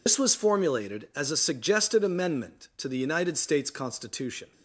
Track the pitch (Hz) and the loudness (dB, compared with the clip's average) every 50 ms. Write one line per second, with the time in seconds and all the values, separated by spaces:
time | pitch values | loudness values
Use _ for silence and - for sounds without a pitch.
0 | _ - - - 269 240 - - 214 208 208 202 185 156 131 117 104 98 101 107 | _ 2 2 4 4 2 2 2 4 4 4 4 4 2 2 0 -4 -6 -8 -10
1 | 117 - _ 135 147 135 156 - - - 156 123 107 170 208 214 208 - - 220 | -10 -10 _ -6 -4 -2 0 0 0 0 -2 -2 0 2 2 2 2 4 2 2
2 | 202 196 175 180 180 180 156 127 107 - - _ - - _ - - 135 131 127 | 2 2 0 0 0 0 -2 -2 -4 -6 -12 _ -20 -20 _ -10 -8 -4 -2 -2
3 | 131 139 156 170 180 175 160 - - - 156 143 135 - - - 135 123 - - | -2 0 0 0 0 0 -2 -2 0 2 2 2 2 -2 -6 -6 -8 -8 -8 -10
4 | - 110 - - 135 123 - - 95 - _ _ | -10 -10 -6 -6 -6 -6 -6 -8 -14 -16 _ _